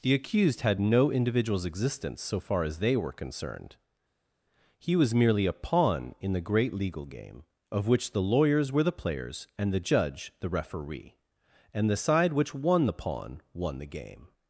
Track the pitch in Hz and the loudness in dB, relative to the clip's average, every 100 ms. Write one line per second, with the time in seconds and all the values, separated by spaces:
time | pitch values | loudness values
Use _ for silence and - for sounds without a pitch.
0 | 123 135 - 208 185 123 117 98 104 120 | 2 0 2 2 2 2 0 2 4 6
1 | 139 123 120 120 113 98 87 82 127 - | 4 2 2 0 0 -2 -2 -2 -4 -2
2 | 73 60 - 98 - 95 80 78 110 131 | -8 -8 -6 -6 -2 -2 0 0 0 0
3 | 76 - 67 - 69 50 50 - _ _ | -2 -8 -10 -8 -10 -10 -14 -20 _ _
4 | _ _ _ _ _ _ _ _ - 175 | _ _ _ _ _ _ _ _ 0 2
5 | 131 117 117 104 95 - - 175 143 76 | 4 6 6 4 2 -2 0 2 2 0
6 | 62 - 98 92 85 107 123 98 98 78 | -6 -8 -2 -2 0 0 0 -2 -4 -4
7 | 71 64 50 58 - _ _ 101 101 120 | -12 -14 -16 -18 -20 _ _ -4 2 2
8 | - 104 95 123 151 147 139 139 160 - | 2 -2 2 4 4 2 0 0 0 -2
9 | 90 69 62 - - - 101 95 - 135 | -4 -4 -6 -12 -14 -4 0 0 2 2
10 | 76 69 - _ 92 85 - 82 73 71 | 2 -4 -16 _ -4 -4 -4 -10 -8 -10
11 | - _ _ _ _ _ _ 107 107 101 | -14 _ _ _ _ _ _ -2 0 0
12 | - 156 175 147 147 139 156 180 127 - | 2 2 2 2 -2 -2 2 4 2 0
13 | 92 64 52 73 _ 87 87 67 71 76 | -6 -6 -8 -14 _ -6 -4 -4 -10 -12
14 | 53 50 - _ | -12 -18 -20 _